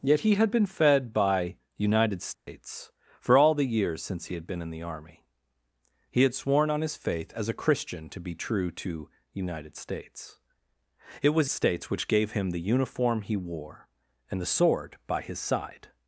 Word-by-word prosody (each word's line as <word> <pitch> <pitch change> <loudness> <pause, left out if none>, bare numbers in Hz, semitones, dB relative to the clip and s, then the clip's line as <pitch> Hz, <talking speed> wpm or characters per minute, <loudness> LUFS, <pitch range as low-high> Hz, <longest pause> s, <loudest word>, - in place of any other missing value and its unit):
Yet 145 +2 +4
he 215 -1 +5
had 220 +1 +4
been 225 -1 +3
fed 145 - +3
by 95 -4 +1 0.2
"United 105 -2 +2
States" - - -10 0.3
for 125 - +6
all 150 +3 +8
the 145 -3 +1
years 105 -9 -1
since 85 -4 -6
he 90 - -6
had 85 0 -9
been 90 -3 -5
in 80 -1 -7
the 80 0 -9
army. 80 -2 -11 0.8
He 125 - +3
had 130 -2 +4
sworn 145 +3 +2
on 150 0 0
his 155 -2 -2
faith 80 -10 -4
as 110 -1 -4
a 115 - -3
Christian 90 - -1
to 95 - -10
be 85 -1 -7
true 95 0 -2
to 80 -3 -7 0.2
"United 80 -5 -6
States." - - -10 0.8
It 145 - +5
was 155 -3 +2
"States" 85 - 0
which - - -2
gave 105 0 +2
him 100 -4 -2
the 85 +5 -2
uniform 125 -3 +1
he 105 +2 -3
wore, 85 -8 -8 0.4
and 95 - -3
the 90 - +1
sword - - +2
by - - -1
his - - -7
side. - - -4
105 Hz, 185 wpm, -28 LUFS, 85-135 Hz, 0.8 s, all